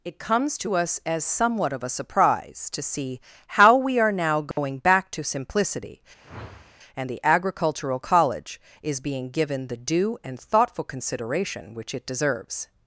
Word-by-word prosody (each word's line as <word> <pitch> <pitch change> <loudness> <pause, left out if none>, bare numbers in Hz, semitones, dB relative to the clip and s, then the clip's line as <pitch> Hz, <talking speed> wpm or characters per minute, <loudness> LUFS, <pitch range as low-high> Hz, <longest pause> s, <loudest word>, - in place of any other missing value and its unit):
It 175 -1 -11
comes 265 +7 0
to 205 +1 -4
us 175 -1 0
as 165 -1 -2
somewhat 210 -1 0
of 130 -2 -8
a 125 - -5
surprise - - +1
to - - -5
see 130 -3 -5 0.3
how 215 +4 +9
we 265 -2 0
are 220 -1 +5
now 160 -6 +1
going 145 -2 -5
back 190 +5 +4
to 155 - -6
simplicity, 145 +8 -3 0.9
and 130 -1 -7
the 120 - -8
agricultural 155 -5 +1
college - - +1 0.2
is 150 -3 -4
being 130 -2 -6
given 140 -2 -3
the 120 -1 -8
due 175 - -1
and 130 -1 -9
thoughtful 220 - +1
consideration 130 - -5
which 115 +3 -10
it 130 - -8
deserves. 140 +3 -3
155 Hz, 160 wpm, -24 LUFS, 130-190 Hz, 0.9 s, how